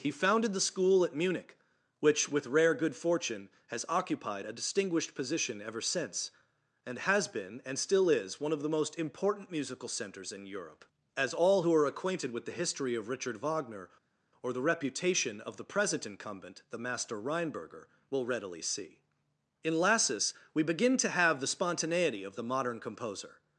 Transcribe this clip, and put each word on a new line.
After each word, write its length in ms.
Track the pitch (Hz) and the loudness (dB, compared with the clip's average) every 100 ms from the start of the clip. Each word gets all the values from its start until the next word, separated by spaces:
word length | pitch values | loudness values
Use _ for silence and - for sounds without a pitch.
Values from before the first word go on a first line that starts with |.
He 80 | 147 | -4
founded 440 | 131 185 226 226 | 0 4 4 2
the 80 | 196 | 0
school 420 | - 196 185 190 | -2 2 4 6
at 80 | 165 | 4
Munich 460 | 135 180 151 - - _ _ _ _ | 2 0 0 -6 -20 _ _ _ _
which, 280 | 151 147 - | 4 6 2
with 200 | 143 123 | 0 2
rare 260 | 147 165 | 4 4
good 220 | 143 156 | 4 0
fortune, 520 | 160 170 170 - 104 98 _ _ | 0 0 2 0 -6 -10 _ _
has 180 | 117 - | -8 0
occupied 600 | 175 180 147 117 101 | 0 0 -4 -2 -6
a 80 | 107 | -8
distinguished 600 | 113 - - 196 165 - | -6 -2 0 2 0 -2
position 480 | - 131 156 - 104 | -6 -4 -2 -2 -6
ever 200 | 107 110 | -8 -6
since, 500 | - 180 123 - - _ _ _ _ _ - | -4 -4 -4 -6 -8 _ _ _ _ _ -10
and 120 | 123 | -4
has 280 | 180 202 175 | 2 2 2
been, 340 | 113 92 117 | -6 -8 -10
and 120 | 131 135 | -8 -6
still 320 | - 196 180 | 2 4 6
is, 300 | 131 95 - | 4 2 -6
one 140 | 147 | -2
of 100 | 156 | -2
the 60 | 151 | 0
most 280 | 156 147 - | 0 0 -4
important 540 | 156 - 196 208 196 | -6 0 0 0 -6
musical 380 | 165 123 127 117 | -6 -6 -8 -8
centers 420 | - 104 98 90 | -6 -8 -10 -12
in 160 | 98 98 | -10 -10
Europe, 380 | 98 82 76 - _ _ - | -10 -10 -16 -20 _ _ -2
as 180 | 131 | -2
all 280 | 151 180 196 | 4 6 6
who 140 | 170 | 6
are 120 | 160 143 | 6 4
acquainted 460 | - 185 185 135 | 2 -4 -2 -4
with 120 | 117 | -4
the 160 | - 113 | -6 -4
history 340 | 113 - 135 | -4 -2 -2
of 140 | 117 104 | -2 -4
Richard 300 | 127 127 107 | -6 -6 -4
Wagner, 500 | 139 160 123 104 87 _ _ _ _ _ | -2 -2 -4 -12 -14 _ _ _ _ _
or 80 | 127 | -6
the 100 | 127 | 0
reputation 760 | 143 165 135 - 180 180 127 104 | 0 2 -2 0 0 2 0 -4
of 160 | 117 110 | -10 -12
the 80 | |
present 420 | - 196 202 156 110 | -4 0 0 0 -4
incumbent, 560 | 92 110 98 90 95 _ | -10 -10 -10 -14 -18 _
the 80 | 113 | -8
Master 420 | 123 117 - 107 | -6 -6 -6 -6
Rheinberger, 680 | 117 165 165 110 78 80 - _ _ | -4 -2 -2 -6 -10 -16 -20 _ _
will 140 | 135 120 | -2 0
readily 360 | 120 98 85 | -2 -4 -6
see. 380 | - - 87 _ _ _ _ _ _ _ | -6 -6 -8 _ _ _ _ _ _ _
In 160 | 160 160 | 0 2
Lassus 520 | 180 220 - 107 - - - | 4 4 2 0 -2 -6 -4
we 80 | 151 | 0
begin 360 | 156 170 247 262 | 0 4 4 4
to 120 | 220 | 2
have 300 | 156 170 143 | 4 4 4
the 80 | 131 | -2
spontaneity 720 | - 175 165 160 175 165 107 | 0 0 0 0 2 2 0
of 140 | 98 110 | -8 -6
the 80 | |
modern 360 | 117 131 123 113 | -2 0 -2 -4
composer. 600 | 117 101 117 95 - - _ | -8 -6 -6 -6 -12 -18 _